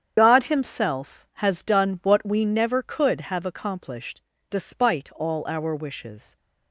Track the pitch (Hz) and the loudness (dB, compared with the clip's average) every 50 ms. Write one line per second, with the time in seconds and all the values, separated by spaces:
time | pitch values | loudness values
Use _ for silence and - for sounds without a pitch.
0 | _ _ _ 220 220 226 240 262 254 - 311 277 254 - - - 220 165 139 131 | _ _ _ 6 6 8 8 6 4 2 -2 -2 -2 -4 -4 -2 -2 -2 -2 -4
1 | 139 - - - _ _ _ - - 202 180 - _ - 214 196 196 196 190 180 | -6 -10 -18 -20 _ _ _ -2 0 0 0 -2 _ 2 2 2 2 2 -2 -2
2 | _ 190 202 208 - 208 208 214 220 208 214 220 226 233 247 254 - - - - | _ 4 4 4 4 0 0 0 0 0 0 0 0 0 -2 -4 -4 -6 -2 0
3 | 302 254 170 135 151 - 190 180 175 185 - - - 208 190 180 - - 123 117 | 2 2 2 -2 -4 -6 -6 -4 -4 -6 -8 -6 -6 -6 -6 -6 -8 -10 -10 -10
4 | - - - - _ _ _ _ _ _ - 196 - - - _ 247 233 185 139 | -10 -12 -14 -16 _ _ _ _ _ _ -6 -6 -6 -6 -2 _ 2 2 2 0
5 | - - - - 156 165 160 156 - - 160 160 156 160 156 147 151 143 - - | -6 -12 -8 -6 -4 -2 -2 -4 -4 -4 -4 -4 -4 -4 -4 -4 -6 -8 -10 -10
6 | - 117 107 107 - - - _ _ _ _ _ _ _ | -12 -14 -14 -14 -18 -20 -20 _ _ _ _ _ _ _